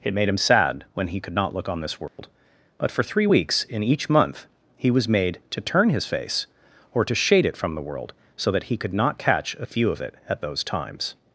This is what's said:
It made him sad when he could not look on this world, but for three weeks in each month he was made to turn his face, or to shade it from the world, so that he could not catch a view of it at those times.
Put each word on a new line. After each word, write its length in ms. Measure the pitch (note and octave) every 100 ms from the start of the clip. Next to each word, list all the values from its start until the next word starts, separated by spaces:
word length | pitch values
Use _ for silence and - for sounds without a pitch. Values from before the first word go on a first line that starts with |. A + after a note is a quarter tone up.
It 120 | -
made 140 | G2 G2+
him 80 | G2
sad 480 | - A#2 D2 C2+ -
when 160 | - F2
he 100 | F#2+
could 160 | -
not 180 | F2+ G2
look 160 | F#2 F2+
on 120 | E2+
this 180 | D#2 -
world, 280 | D2 - - _ _ _ _ _
but 140 | C3
for 120 | -
three 240 | A#2+ G#3+
weeks 400 | G#3 D3+ - -
in 180 | - A2+
each 260 | G#2+ D3 -
month 380 | D3+ C#2+ - - _ _ _
he 140 | B2+
was 180 | B2 A2
made 300 | G#2 F2+ F2 _
to 100 | -
turn 280 | - E3+ A3
his 160 | A#2
face, 420 | - C#2+ A1+ - - _ _ - _
or 100 | B2
to 120 | A2
shade 300 | A#2 - G3
it 120 | G#2+ -
from 180 | F2+
the 60 | D#2
world, 320 | D2 C2+ A#1 - _ -
so 140 | G#2+
that 140 | F#2
he 120 | - A2
could 160 | F#2+
not 240 | G2 B2+ D3
catch 380 | - E2 -
a 120 | - A#2+
view 240 | A#2 A2+
of 100 | D2+
it 140 | C2 - -
at 120 | -
those 220 | D2+ C#2+
times. 540 | - F2 A#1+ G1+ - - _